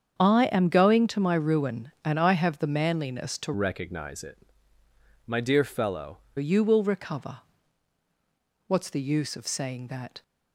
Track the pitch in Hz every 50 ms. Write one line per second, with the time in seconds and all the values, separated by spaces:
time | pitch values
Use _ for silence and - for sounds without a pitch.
0 | _ _ _ - 185 196 220 233 254 - - 190 185 170 - 180 185 202 220 226
1 | 233 214 - 208 190 180 170 165 151 156 160 156 139 127 113 113 113 143 _ _
2 | - 156 151 156 165 180 190 156 175 175 151 - 160 147 143 147 156 165 170 160
3 | 151 131 123 123 - - - - - - - 101 101 95 90 - - 90 90 80
4 | 76 73 69 - - 73 - _ _ _ _ _ _ _ _ _ _ _ _ _
5 | _ _ _ _ _ - 117 117 120 123 135 143 135 - - - 113 104 92 78
6 | 71 73 92 - _ _ _ 143 143 147 185 208 220 208 220 220 202 202 202 -
7 | - - 160 135 - - 147 - _ _ _ _ _ _ _ _ _ _ _ _
8 | _ _ _ _ _ _ _ _ _ _ _ _ _ _ 190 175 - - - 147
9 | 131 135 151 151 143 - - 127 - - - - 139 131 127 123 123 120 131 127
10 | 127 - _ - _ _ _ _ _ _